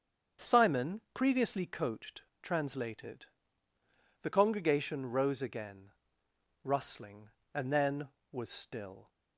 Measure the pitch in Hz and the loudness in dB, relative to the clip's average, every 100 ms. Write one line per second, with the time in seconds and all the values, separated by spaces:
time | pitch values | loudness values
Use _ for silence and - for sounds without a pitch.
0 | _ _ _ - - 240 220 131 139 202 | _ _ _ -8 4 6 8 4 0 -6
1 | _ - 262 254 226 190 170 - 143 110 | _ 0 2 2 0 -2 -6 -2 -4 -4
2 | - - _ _ - 170 143 135 117 110 | -12 -16 _ _ -4 -2 -2 -4 -6 -8
3 | 113 110 - _ _ _ _ _ _ _ | -14 -14 -20 _ _ _ _ _ _ _
4 | _ _ 156 190 208 208 165 143 - 143 | _ _ 0 4 4 4 2 2 0 -6
5 | 131 123 139 131 127 120 104 98 98 _ | -2 2 2 0 -4 -6 -10 -14 -20 _
6 | _ _ _ _ _ _ 135 139 - - | _ _ _ _ _ _ -2 -2 -2 -10
7 | 107 104 107 _ _ 147 131 147 143 143 | -14 -18 -20 _ _ -6 0 2 2 0
8 | 139 _ _ 131 113 - - 120 98 95 | -8 _ _ -8 -6 -8 -8 -8 -10 -14
9 | 104 _ _ | -20 _ _